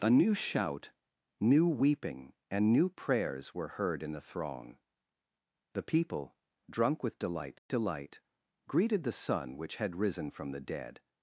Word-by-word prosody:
A 110 - +5
new 135 - +8
shout, 70 - -1 0.5
new 140 +10 +7
weeping, 140 - +1 0.2
and 105 +3 +4
new 170 +9 +6
prayers 70 - -1
were - - -6
heard - - -1
in 75 -1 -5
the 75 - -10
throng. 70 -8 -7 0.9
The - - -3
people, 160 - 0 0.3
drunk - - +1
with - - -3
delight 85 -3 -5
delight, 90 - -2 0.5
greeted 205 -2 +3
the 120 -5 -2
sun 65 0 -2
which 80 0 -7
had 95 -5 -3
risen 95 -8 -1
from 70 - -8
the 70 - -6
dead. 65 - -8
95 Hz, 150 wpm, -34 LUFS, -, 0.9 s, new